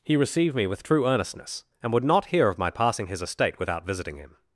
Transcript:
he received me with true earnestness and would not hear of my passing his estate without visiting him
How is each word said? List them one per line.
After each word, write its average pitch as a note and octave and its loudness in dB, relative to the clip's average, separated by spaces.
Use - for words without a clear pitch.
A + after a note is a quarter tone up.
he D#3 0
received D3 2
me G#2+ 0
with F#2+ -4
true D#3 2
earnestness - -2
and A#2 0
would A#2+ 2
not E3 4
hear D3+ 4
of F2+ -2
my F2+ 0
passing A2+ 0
his F2 -8
estate F2+ -2
without E2+ -4
visiting F2 -6
him D2 -20